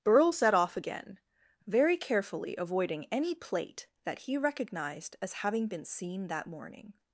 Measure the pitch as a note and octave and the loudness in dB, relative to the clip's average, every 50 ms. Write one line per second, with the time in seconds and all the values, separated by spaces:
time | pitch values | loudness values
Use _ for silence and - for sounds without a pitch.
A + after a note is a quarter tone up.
0 | _ G#3+ G#3+ C4+ D#4+ F4 E4+ - B3 A3 G#3 F3+ F3 F3 - - - E3 - - | _ 8 8 8 8 8 4 4 4 6 6 6 4 2 0 -8 -6 -6 -8 -8
1 | - - G3 _ _ _ _ _ _ _ _ _ _ G#3 F#3 A#3+ C#4+ E4 F4+ F4 | -10 -14 -18 _ _ _ _ _ _ _ _ _ _ 0 4 4 4 4 2 0
2 | - - B3 G3+ G3 - - D#3+ - - - - F3 E3+ F#3 F#3 F#3 - E3 D3+ | 0 0 0 0 0 0 -6 -8 -6 -6 -6 -6 -4 -2 0 0 0 0 -2 -8
3 | - - - C4 D#4 F4 E4+ E4+ - - G3+ F3 - - _ - - _ _ _ | -6 -4 -2 -2 0 -2 -4 -6 -6 -4 -4 -4 -4 -6 _ -16 -18 _ _ _
4 | _ - - - - - C4 C#4+ C4+ D4 C#4+ - B3 - - E3 D3 D3 D3 - | _ -8 -8 -8 -6 -4 -2 0 0 -2 -2 -2 -6 -6 -4 -6 -6 -6 -8 -10
5 | - - - _ - F#3 - - - G3+ G#3 A3+ A3+ G#3+ G3+ D#3+ - - - - | -14 -16 -10 _ -10 -10 -8 -4 -4 -2 0 0 -2 -2 -4 -8 -10 -12 -10 -8
6 | F#3+ F3 F3+ F#3+ F#3+ E3 E3 D#3 - - E3 D3+ - - - - - - - _ | -8 -8 -6 -8 -6 -6 -6 -8 -8 -8 -12 -12 -14 -16 -16 -18 -20 -20 -20 _
7 | _ _ | _ _